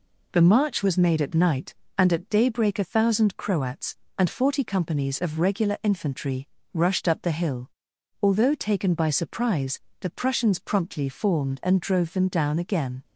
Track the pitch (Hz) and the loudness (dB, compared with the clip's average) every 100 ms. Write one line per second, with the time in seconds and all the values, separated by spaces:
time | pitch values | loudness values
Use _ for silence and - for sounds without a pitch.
0 | _ _ _ 175 170 226 294 - 196 175 | _ _ _ 4 6 6 2 0 0 2
1 | 175 160 143 160 175 131 - - - - | 2 2 0 2 2 0 -4 -20 -8 0
2 | 185 175 - 208 247 226 214 208 190 220 | 2 2 0 0 0 0 -2 -2 -2 0
3 | 233 220 214 - - 170 131 - - - | 0 2 0 0 -4 -2 -2 -6 -12 -14
4 | - - 185 - 269 285 247 196 170 147 | -14 -2 -2 2 -2 0 -2 -2 -2 -2
5 | 135 135 170 156 180 202 208 202 214 196 | -2 -4 -4 0 0 0 -2 0 -2 -2
6 | 143 135 139 131 143 - _ 165 175 185 | -4 -4 -4 -4 -8 -20 _ 0 0 0
7 | - 160 175 156 170 127 123 _ _ _ | 0 0 -2 -2 -2 -4 -8 _ _ _
8 | _ _ 202 196 254 302 - 202 185 170 | _ _ 0 2 2 0 -2 0 0 0
9 | 156 - 160 - 240 165 135 - - _ | 0 -2 -6 -4 -2 0 -2 -8 -14 _
10 | 185 - 262 247 226 190 - 202 165 - | -10 -4 -4 0 0 0 -2 -2 -2 -4
11 | 135 - 208 165 135 135 180 185 - 185 | -4 -2 0 0 0 -2 0 0 2 0
12 | 165 185 185 170 147 151 180 180 131 131 | 0 0 0 0 0 -2 -2 -2 -2 -6
13 | _ | _